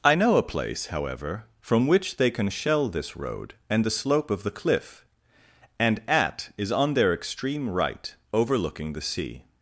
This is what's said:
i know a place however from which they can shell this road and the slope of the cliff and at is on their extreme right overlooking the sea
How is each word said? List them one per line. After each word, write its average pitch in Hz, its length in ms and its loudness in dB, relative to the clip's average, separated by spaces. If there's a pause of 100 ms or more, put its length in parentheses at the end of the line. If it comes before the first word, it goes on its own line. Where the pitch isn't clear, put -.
i 147 120 6
know 202 220 4
a 120 60 4
place 60 440 -4
however 73 580 -6 (140)
from 117 260 2
which 180 320 2
they 123 140 4
can 104 180 -2
shell 147 400 0
this 82 300 -6
road 57 360 -8 (160)
and 110 160 2
the 110 140 0
slope 147 320 0
of 98 140 -2
the 104 80 -2
cliff - 520 -2 (760)
and 113 280 2
at 139 480 0
is 101 160 -4
on 139 220 2
their 101 200 4
extreme 135 540 -4
right 87 460 -2 (180)
overlooking 104 640 0
the 78 80 -6
sea 62 400 -6 (200)